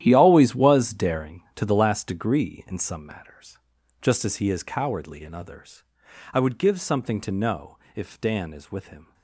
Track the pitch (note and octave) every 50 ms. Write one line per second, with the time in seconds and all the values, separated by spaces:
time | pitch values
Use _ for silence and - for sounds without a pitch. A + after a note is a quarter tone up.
0 | - A#2+ B2 C3+ D#3 F#3 F3+ D#3+ C3+ A#2 - B2+ C3 C#3+ C#3+ C3+ A#2+ - G#2+ -
1 | G2+ F2 E2 D#2 D#2 D2+ E2 F2+ _ _ _ - - G2 G#2 G#2 A2 G#2+ G2+ -
2 | - - F#2+ E2+ - A2 C3 D3+ A#2 E2 - - - - F#2 F2 - - F2+ D#2+
3 | D2 D2 - - - - _ _ - - - _ _ _ _ _ _ _ _ _
4 | - C3 A#2+ - - G#2 - - G#2 G2+ F#2 E2+ - - - C3+ C3+ D3 A2+ E2+
5 | - - D2+ D2 D2+ D#2 E2 E2+ F#2 - F#2+ - - - - _ _ _ _ _
6 | _ _ - - - - - C3 C3 C3 A#2+ - F3+ G3 G3+ F3+ - - D3+ C3
7 | B2 - A2+ G2+ - - G2 G2 A2 A#2 G2 D2+ C#2+ - - _ _ _ _ A2
8 | F#2+ - - _ - A2+ A2 G2+ F2+ D#2+ D#2 D2 - _ G2+ F#2+ - - D#2 D2+
9 | D#2+ _ _ _